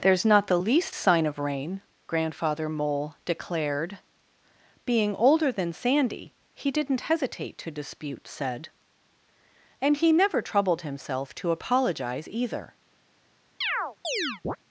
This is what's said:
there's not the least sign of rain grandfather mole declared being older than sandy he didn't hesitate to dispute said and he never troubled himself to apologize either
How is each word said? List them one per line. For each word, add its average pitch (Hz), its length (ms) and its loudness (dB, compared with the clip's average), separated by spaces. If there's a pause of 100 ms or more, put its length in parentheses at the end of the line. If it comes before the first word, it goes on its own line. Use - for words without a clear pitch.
there's 190 240 4
not 208 220 6
the 180 100 4
least 220 400 0
sign 170 320 2
of 147 140 -2
rain 143 420 -4 (260)
grandfather 160 600 -2
mole 147 460 -2 (100)
declared 160 720 -2 (880)
being 214 300 2
older 294 360 4
than 175 220 -2
sandy 254 640 0 (180)
he - 180 -2
didn't 269 380 -2
hesitate 285 500 -2
to 170 120 -8
dispute 147 560 -10
said 123 420 -6 (1120)
and 285 160 4
he 330 160 4
never 320 300 2
troubled 190 400 2
himself 139 520 -6
to 170 160 -2
apologize 160 800 -2
either 196 460 -6 (2000)